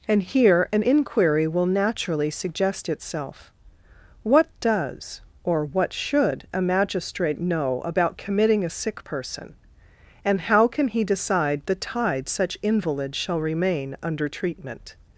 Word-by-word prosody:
And 210 -2 +3
here 185 -5 +5
an 210 0 +2
inquiry 190 - +3
will 180 +2 0
naturally 185 -6 0
suggest 190 +4 -3
itself, - - -7 0.7
What 300 +8 +5
does, 225 -2 -2 0.2
or 160 -4 +1
what 180 +6 -1
should 285 0 0
a 185 - -1
magistrate 180 -3 -1
know 155 -8 -1
about 170 0 0
committing 210 0 +2
a 165 - -3
sick 220 - -6
person, - - -8 0.7
and 200 -2 +1
how 220 +3 +6
can 275 +3 0
he 225 -1 -1
decide 180 -8 0
the 190 - 0
tide 205 - -2
such 185 -2 -1
invalid 155 -11 -1
shall 170 -3 -2
remain 160 -3 -2
under 155 -2 -2
treatment? 170 +2 -7
185 Hz, 135 wpm, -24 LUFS, 160-210 Hz, 0.7 s, how